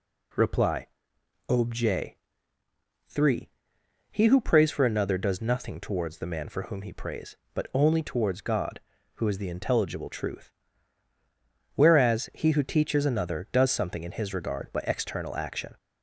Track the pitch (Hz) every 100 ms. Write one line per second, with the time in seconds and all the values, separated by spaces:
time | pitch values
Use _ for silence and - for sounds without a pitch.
0 | _ _ _ - 110 - 98 73 - _
1 | _ _ _ _ - 123 120 117 117 90
2 | - _ _ _ _ _ _ _ _ _
3 | _ - 147 120 - _ _ _ _ _
4 | _ - 220 254 - 156 156 - 127 110
5 | 98 92 101 92 110 123 - 82 - 92
6 | 82 - 90 80 76 98 92 98 98 -
7 | 87 67 - - _ - - 135 151 160
8 | 156 123 107 87 - 107 82 - _ _
9 | _ - 110 98 95 87 - 123 92 80
10 | 73 - - - - _ _ _ _ _
11 | _ _ _ _ _ _ _ - 156 160
12 | 120 113 - - 156 147 131 151 151 147
13 | 143 117 90 80 95 - 131 - 90 87
14 | 85 - 101 95 78 69 - - - -
15 | - - 82 - 76 - - - _ _